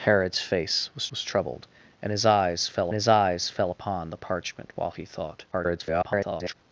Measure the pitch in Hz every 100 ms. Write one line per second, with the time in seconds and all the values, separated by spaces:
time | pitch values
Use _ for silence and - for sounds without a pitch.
0 | - 101 92 - - 92 80 - - 131
1 | - - - 101 73 - - _ - _
2 | 98 104 110 104 90 85 - - 87 107
3 | 110 107 95 87 - - 92 87 - 92
4 | 82 90 - 90 - - - - 85 -
5 | 87 - 80 76 - 92 87 85 - 90
6 | - 101 98 82 90 - _